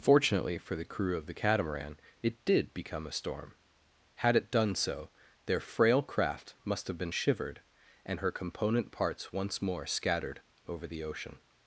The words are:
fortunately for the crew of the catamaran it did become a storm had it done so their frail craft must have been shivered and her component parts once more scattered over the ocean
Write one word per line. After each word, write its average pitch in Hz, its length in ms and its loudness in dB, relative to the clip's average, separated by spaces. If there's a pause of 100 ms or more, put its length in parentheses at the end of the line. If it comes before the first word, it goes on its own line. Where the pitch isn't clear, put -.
fortunately 101 560 4
for - 180 -6
the 82 80 -6
crew 92 320 -2
of 78 120 -6
the 82 60 -8
catamaran 76 640 -2 (240)
it 117 200 -2
did 156 300 2
become 80 320 -6
a 76 60 -8
storm - 420 -6 (640)
had 120 200 4
it - 140 2
done 110 240 4
so 71 360 -4 (360)
their 92 140 2
frail 113 420 4
craft 80 540 -2 (100)
must 101 220 -2
have 87 100 -4
been 85 140 -4
shivered 82 520 -2 (440)
and 95 160 -4
her 95 100 2
component 107 600 -2
parts - 420 -4
once 95 300 -2
more 90 240 -2
scattered 85 560 -2 (260)
over 85 180 -6
the 78 180 -8
ocean 76 340 -8 (280)